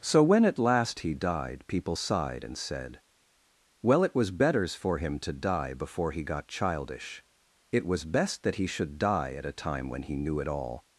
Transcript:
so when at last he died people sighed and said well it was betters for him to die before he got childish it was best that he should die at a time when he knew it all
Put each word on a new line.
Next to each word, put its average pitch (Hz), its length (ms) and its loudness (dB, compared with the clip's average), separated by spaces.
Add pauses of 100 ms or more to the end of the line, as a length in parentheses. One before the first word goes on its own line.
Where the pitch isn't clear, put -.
so 156 200 6
when 208 220 8
at 196 120 4
last 120 440 2
he 82 120 0
died 69 540 -2
people 85 280 0
sighed 71 480 -2
and 58 160 -10
said 64 440 -8 (800)
well 135 200 6
it 185 140 0
was 107 160 2
betters 110 420 2
for 90 220 -2
him 73 240 -2
to 80 140 -6
die 71 400 -2
before 78 380 -4
he 78 120 -6
got 73 240 -6
childish 76 760 -4 (480)
it 120 160 0
was 87 200 0
best 151 380 -2
that 92 120 0
he 95 100 0
should 76 320 -4
die 85 360 0
at 69 100 -8
a 71 80 -6
time 67 380 -4
when 64 140 -6
he 73 120 -4
knew 73 240 -2
it 71 80 -4
all 65 380 -6 (140)